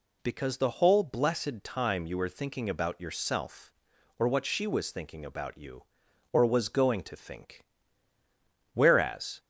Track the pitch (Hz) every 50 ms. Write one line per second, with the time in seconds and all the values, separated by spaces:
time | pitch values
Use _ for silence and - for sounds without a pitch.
0 | _ _ _ _ _ 123 - - 139 131 127 - 135 123 - - 175 180 196 208
1 | 196 135 - 117 135 151 170 - - 147 123 104 _ - - 131 123 113 98 90
2 | 82 82 90 90 92 90 - - 143 139 - 123 120 101 92 80 85 85 - _
3 | 90 82 - - - - 135 95 69 - - - - - _ _ _ _ _ _
4 | _ _ _ _ 117 123 127 139 - - - - 208 214 165 104 85 - - 92
5 | 80 - - 78 73 71 71 76 71 67 - 78 73 67 64 64 - _ _ _
6 | _ _ _ _ _ _ - 120 123 117 117 123 110 - - 139 131 131 117 95
7 | 87 - - - - - 69 55 50 - - - _ _ _ _ _ _ _ _
8 | _ _ _ _ _ _ _ _ _ _ _ _ _ _ _ 107 135 165 160 110
9 | 78 64 55 50 - - - - _